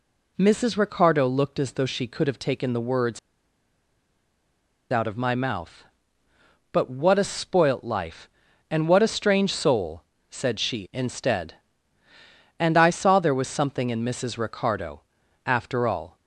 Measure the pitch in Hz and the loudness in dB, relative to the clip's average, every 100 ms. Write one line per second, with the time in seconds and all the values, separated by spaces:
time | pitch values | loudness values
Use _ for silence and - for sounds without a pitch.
0 | _ _ _ - 196 214 247 196 196 - | _ _ _ 2 4 4 0 0 -2 4
1 | 170 151 127 131 139 - 135 - 131 - | 4 4 2 2 0 -2 -4 -2 -4 -4
2 | 123 - 147 120 - 131 127 120 117 131 | -8 -2 -4 -2 -4 -2 -2 -2 -2 0
3 | 120 107 _ _ _ _ _ _ _ _ | -2 -4 _ _ _ _ _ _ _ _
4 | _ _ _ _ _ _ _ _ _ 120 | _ _ _ _ _ _ _ _ _ -2
5 | 110 104 123 123 131 101 85 - _ _ | -2 -4 -4 -2 -4 -6 -10 -20 _ _
6 | _ _ _ _ _ _ _ 175 127 127 | _ _ _ _ _ _ _ -2 -2 0
7 | 170 196 185 - - 185 147 123 113 104 | 2 2 0 -6 -2 2 2 0 -4 -4
8 | 82 - - _ _ _ _ 160 160 185 | -6 -12 -20 _ _ _ _ -4 4 4
9 | 220 - 208 196 196 - 160 117 85 82 | 4 0 0 2 0 0 0 0 -2 -10
10 | _ _ _ - 127 107 - 113 92 127 | _ _ _ -4 -4 -2 -4 -6 -8 -6
11 | 123 - 135 101 82 - _ _ _ _ | -6 -2 -2 -2 -4 -16 _ _ _ _
12 | _ - - _ _ _ 165 165 170 170 | _ -20 -20 _ _ _ 2 6 4 4
13 | 196 190 165 131 127 - 143 - 123 113 | 4 4 4 0 -2 -2 -2 -2 -4 -2
14 | 117 123 123 110 110 - 123 101 82 73 | -4 -4 -8 -6 -6 -2 -2 -2 -6 -12
15 | _ _ _ _ - 123 - 123 120 87 | _ _ _ _ -2 -2 0 -2 -2 -2
16 | 85 _ | -6 _